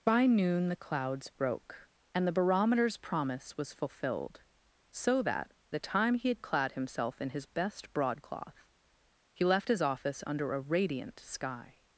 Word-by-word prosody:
By 230 +3 +6
noon 180 -7 +5
the 175 - -4
clouds 135 -3 -3
broke, - - -4 0.3
and 180 0 +3
the - - +3
barometer's 205 +6 +4
promise 140 -6 -3
was 150 -1 -5
fulfilled, - - -5 0.5
so 255 +2 +2
that, - - -2 0.2
the 150 - -2
time 215 +9 +2
he 250 +1 +1
had 245 - -1
clad 135 -4 +1
himself 130 -2 -3
in 135 - -4
his 140 -1 -6
best 180 +8 -4
broadcloth, - - -4 0.6
he 180 - 0
left 190 +6 +4
his 230 -7 +3
office 140 -1 -1
under 145 -1 -2
a 135 - -1
radiant 155 0 -1
sky. 130 -3 -8
175 Hz, 155 wpm, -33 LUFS, 135-205 Hz, 0.6 s, By